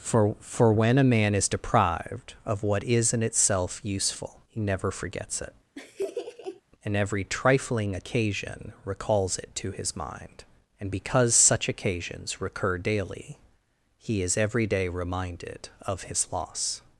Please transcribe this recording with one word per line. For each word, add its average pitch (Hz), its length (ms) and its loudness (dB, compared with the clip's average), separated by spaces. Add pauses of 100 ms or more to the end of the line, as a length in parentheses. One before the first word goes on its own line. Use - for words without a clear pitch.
For 107 380 2
for - 340 4
when 113 260 6
a 135 120 8
man 107 260 4
is 95 140 2
deprived - 840 0 (120)
of 104 160 -2
what 101 220 0
is 117 280 4
in 113 120 0
itself 95 580 0
useful, - 680 -4
he 113 80 -8
never 98 320 0
forgets - 500 -8
it, - 100 -12 (1300)
and 101 140 -2
every 101 260 -2
trifling 113 720 0
occasion - 760 -4 (100)
recalls 98 540 0
it - 180 -14
to 98 160 -6
his - 240 -6
mind; - 480 -12 (360)
and 101 100 -6
because 117 460 2
such - 340 4
occasions - 720 -6
recur 92 380 -2
daily, 107 580 -4 (640)
he 101 240 0
is 90 120 0
every 110 300 2
day 95 220 0
reminded 90 840 -6 (120)
of 95 240 -6
his - 260 -2
loss. - 500 -6 (180)